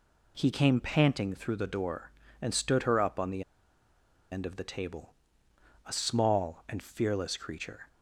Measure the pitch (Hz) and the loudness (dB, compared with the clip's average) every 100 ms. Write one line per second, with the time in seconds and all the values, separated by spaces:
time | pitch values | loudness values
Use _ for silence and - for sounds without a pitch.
0 | _ _ _ - 139 - 143 123 - 160 | _ _ _ 0 0 4 4 4 2 4
1 | 147 123 98 95 - 107 98 98 90 82 | 4 4 -4 -4 -4 -4 -2 -2 -4 -4
2 | - - - - 120 - - 131 123 113 | -10 -20 -20 -6 -4 -2 2 2 4 4
3 | 101 - 92 95 95 _ _ _ _ _ | 2 0 -4 -4 -8 _ _ _ _ _
4 | _ _ _ 98 90 95 92 - 90 82 | _ _ _ -6 -6 -8 -8 -6 -8 -8
5 | - _ _ _ _ _ _ _ - - | -14 _ _ _ _ _ _ _ -8 -4
6 | - 117 110 104 85 - - 107 - - | -2 2 4 4 0 -10 -10 -10 -10 -2
7 | 110 101 85 - - 80 - - - _ | -2 0 -4 -8 -10 -10 -12 -14 -20 _